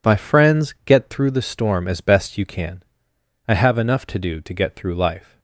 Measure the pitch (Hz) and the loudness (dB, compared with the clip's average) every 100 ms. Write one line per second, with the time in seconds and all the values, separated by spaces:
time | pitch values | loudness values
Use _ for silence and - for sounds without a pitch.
0 | 220 208 - 147 151 156 147 - - 135 | 2 0 2 4 4 2 -2 -8 2 2
1 | - - 139 131 - - 110 92 90 87 | 2 -4 -2 -2 -6 -4 -2 -2 -4 -4
2 | - 98 - - 98 - 80 90 _ _ | 2 2 2 -8 -8 -6 -10 -12 _ _
3 | _ _ _ _ - 101 123 117 113 131 | _ _ _ _ -4 2 2 2 -2 -4
4 | - - 90 80 - 92 92 - 92 87 | -4 -6 -6 -8 -10 -4 -4 -4 -6 -2
5 | 87 82 _ _ | -4 -4 _ _